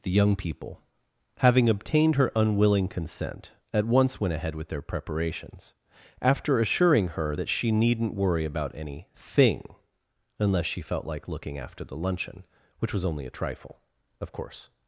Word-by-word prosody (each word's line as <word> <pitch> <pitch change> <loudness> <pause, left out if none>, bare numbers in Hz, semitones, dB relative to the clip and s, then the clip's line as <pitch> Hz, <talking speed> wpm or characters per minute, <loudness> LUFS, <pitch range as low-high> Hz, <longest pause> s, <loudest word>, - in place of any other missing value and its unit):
The 95 - -3
young 100 +1 +5
people, 85 -5 -8 0.6
having 125 -2 +6
obtained 155 +9 +3
her 135 -2 +3
unwilling 105 -3 +4
consent, 85 -5 -7 0.2
at 105 -1 +1
once 130 +3 +3
went 95 -5 0
ahead 80 0 -4
with 80 +1 -8
their 75 - -5
preparations, 80 +3 -6 0.5
after 135 0 +3
assuring 115 - +4
her 75 -3 -3
that - - -4
she 115 -2 +1
need 115 +1 +3
n't 115 -1 -1
worry 90 -5 +1
about 75 -3 -4
any 75 +1 -10
thing, - - +2 0.6
unless 95 -5 +1
she - - -3
felt - - -4
like - - -7
looking 70 -1 -7
after 60 - -10
the 70 - -11
luncheon, 90 +2 -4 0.3
which - - -3
was 95 -2 -2
only 75 -7 -3
a - - -10
trifle, - - -8 0.4
of - - -8
course. - - -11
100 Hz, 165 wpm, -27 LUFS, 80-115 Hz, 0.6 s, having